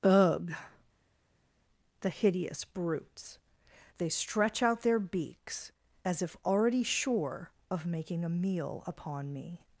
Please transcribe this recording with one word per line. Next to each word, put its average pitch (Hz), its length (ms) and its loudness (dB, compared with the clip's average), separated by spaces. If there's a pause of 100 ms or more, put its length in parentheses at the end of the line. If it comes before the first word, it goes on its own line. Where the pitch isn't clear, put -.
Ugh! 175 520 6 (1500)
the 190 80 0
hideous 180 540 0
brutes; - 760 -6 (560)
they 170 140 -2
stretch - 520 0
out 233 200 2
their 233 160 4
beaks, - 760 -6 (320)
as 180 160 0
if 175 240 -4
already 226 380 4
sure 175 680 -2 (200)
of 165 160 -2
making 170 380 -4
a 170 100 -2
meal 175 520 -2
upon 143 460 -8
me! 170 320 -12 (160)